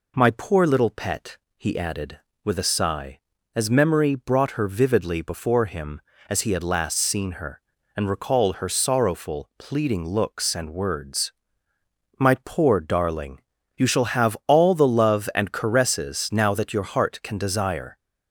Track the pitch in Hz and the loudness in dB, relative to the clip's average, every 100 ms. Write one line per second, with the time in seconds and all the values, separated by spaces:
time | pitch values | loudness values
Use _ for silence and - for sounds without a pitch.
0 | _ - 120 113 - 196 175 131 113 - | _ 2 2 2 0 4 4 4 2 0
1 | - 78 - - _ _ 117 - 85 73 | -6 -6 -10 -20 _ _ -4 -2 -4 -6
2 | 73 - _ _ 107 95 87 - 87 76 | -10 -12 _ _ -4 -2 -2 0 -2 -2
3 | 69 - _ _ _ 113 107 123 151 156 | -8 -18 _ _ _ -6 2 4 4 4
4 | 151 135 - 131 135 - 101 98 131 117 | 2 -2 0 0 0 -2 -4 2 4 4
5 | 85 85 80 85 117 120 104 82 76 76 | 2 -6 -6 -6 0 0 0 -6 -10 -12
6 | _ _ - - 113 90 85 87 78 - | _ _ -6 -4 -2 -2 0 -2 -2 -2
7 | - 104 95 82 76 - _ _ _ - | -2 -2 -4 -8 -12 -14 _ _ _ -6
8 | 101 98 - 131 101 90 92 - - 131 | -4 -4 0 2 2 0 -4 -2 0 2
9 | 107 82 - 73 - _ - 143 147 95 | 0 -2 -6 -8 -10 _ -8 -4 -2 -2
10 | 82 104 101 - - 87 78 85 98 78 | -2 -2 -2 -2 -6 -4 -8 -6 -4 -4
11 | 69 - - _ _ _ _ _ _ _ | -6 -6 -6 _ _ _ _ _ _ _
12 | _ _ 131 131 - - 151 98 78 87 | _ _ 2 2 -2 2 4 4 2 0
13 | 85 80 69 67 _ _ _ - 131 143 | 0 -4 -10 -14 _ _ _ -2 0 2
14 | 117 127 113 104 - 151 180 170 139 117 | 0 2 0 0 4 6 6 4 4 6
15 | 110 107 98 - 101 - 113 123 127 - | 4 2 0 -4 -4 -4 0 2 2 -2
16 | 71 71 - 104 104 101 104 107 92 135 | -4 -6 -2 0 2 0 -2 -2 -2 -2
17 | 117 - - 101 98 104 95 80 64 - | -2 -4 -10 -6 -2 -2 -2 -4 -8 -18
18 | _ _ _ | _ _ _